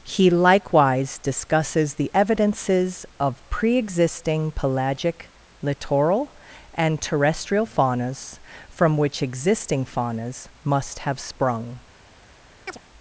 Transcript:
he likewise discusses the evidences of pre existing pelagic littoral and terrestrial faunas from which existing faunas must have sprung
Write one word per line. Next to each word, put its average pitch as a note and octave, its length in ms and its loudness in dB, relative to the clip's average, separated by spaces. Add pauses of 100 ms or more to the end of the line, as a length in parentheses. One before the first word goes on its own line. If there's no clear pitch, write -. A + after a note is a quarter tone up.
he - 260 4
likewise E3+ 880 4
discusses D#3 760 -2
the - 180 -2
evidences G3 920 0 (120)
of C#3 180 0 (140)
pre A#3 260 0
existing E3 760 0
pelagic C3+ 760 -2 (320)
littoral D3 720 0 (420)
and D#3+ 280 0
terrestrial D#3+ 640 0
faunas B2+ 720 -2 (320)
from D#3+ 260 2
which D3 260 0
existing C3+ 640 -2
faunas A#2+ 640 -6 (140)
must C#3+ 380 -2
have C#3 180 -4
sprung A#2+ 600 -4 (1200)